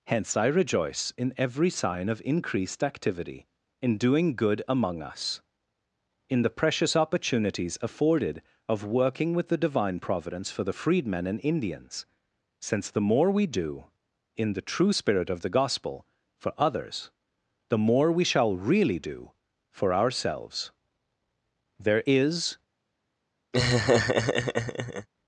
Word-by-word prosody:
Hence - - -1
I - - +3
rejoice - - +1
in 125 +1 -2
every 135 +7 +1
sign 95 - -3
of 115 - -3
increased 130 - -2
activity 65 - -4 0.3
in 120 -4 +1
doing 145 +7 +3
good 105 -2 +1
among 115 -11 0
us, 75 - -5 0.9
in 125 -3 +2
the 115 - +2
precious 160 +3 +1
opportunities 120 - 0
afforded 150 - 0 0.3
of 110 -2 -2
working 130 +8 +1
with 175 -1 -1
the 170 - +2
Divine 130 - 0
Providence 90 +1 -5
for - - -4
the 95 -1 -3
Freedmen 100 - -1
and 100 +4 -3
Indians; 100 - -3 0.5
since - - -3
the - - -1
more 110 - +4
we 205 +1 +2
do, 80 - -5 0.5
in 110 -2 -1
the 95 - -8
true 185 +4 +3
spirit 95 - +1
of 90 -2 -4
the - - -3
gospel, 130 - -1 0.3
for - - -4
others, - - -1 0.6
the 120 - +1
more 125 +9 +4
we 175 +1 +3
shall 110 - +3
really 115 - +2
do 60 0 -11 0.4
for - - 0
ourselves. - - -1 1.1
There 105 +1 +2
is 145 +5 +2
120 Hz, 130 wpm, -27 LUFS, 95-155 Hz, 1.1 s, more